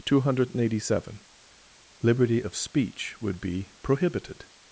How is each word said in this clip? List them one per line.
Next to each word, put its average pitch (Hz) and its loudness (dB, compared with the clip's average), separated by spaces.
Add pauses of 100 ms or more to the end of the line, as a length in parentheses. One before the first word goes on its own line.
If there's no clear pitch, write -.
(Two 139 4
hundred 127 0
eighty 113 0
seven) 104 -4 (760)
Liberty 117 4
of - -6
speech - -4
would 98 -4
be 92 -6 (100)
prohibited. - -2 (260)